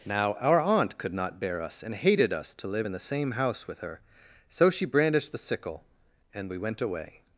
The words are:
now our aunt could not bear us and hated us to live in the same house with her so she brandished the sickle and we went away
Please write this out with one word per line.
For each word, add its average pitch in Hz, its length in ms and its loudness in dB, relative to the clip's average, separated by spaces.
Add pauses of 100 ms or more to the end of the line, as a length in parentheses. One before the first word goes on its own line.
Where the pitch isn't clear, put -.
now 104 340 2
our 151 200 6
aunt 170 380 2
could 90 160 -4
not 92 260 -4
bear 90 220 -2
us - 220 -8
and 110 100 -6
hated 131 400 4
us 78 220 -6
to - 120 -10
live 107 200 -2
in 98 80 -4
the 90 60 -6
same 139 320 -2
house 120 360 -2
with 85 120 -10
her 82 200 -10 (480)
so - 220 6
she 185 160 0
brandished 151 460 2
the - 60 -8
sickle - 460 -6 (500)
and 98 160 -8
we 92 80 -6
went 107 240 -4
away 87 400 -6 (160)